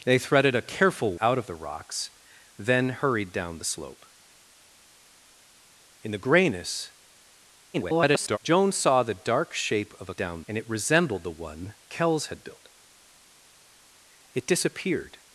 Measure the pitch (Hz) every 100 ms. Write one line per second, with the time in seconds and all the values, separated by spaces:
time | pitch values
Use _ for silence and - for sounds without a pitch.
0 | - 127 - 139 135 123 - - 190 -
1 | 113 87 113 127 104 82 78 73 - -
2 | - - - - - - 101 127 127 123
3 | 139 113 95 98 87 82 82 - 71 -
4 | - - _ _ - _ - - _ _
5 | - _ _ _ _ _ _ _ _ _
6 | 113 104 123 165 185 92 85 - - -
7 | _ _ _ _ _ _ _ - 98 165
8 | 156 143 - 107 - 175 196 185 156 131
9 | 113 95 - 123 165 - - 107 101 -
10 | 92 92 92 85 78 110 113 110 - 160
11 | 170 95 85 80 82 76 98 - _ -
12 | 170 160 - - - - - _ _ _
13 | _ _ _ _ _ _ _ _ _ _
14 | _ _ _ 131 - 175 165 - 190 165
15 | - - _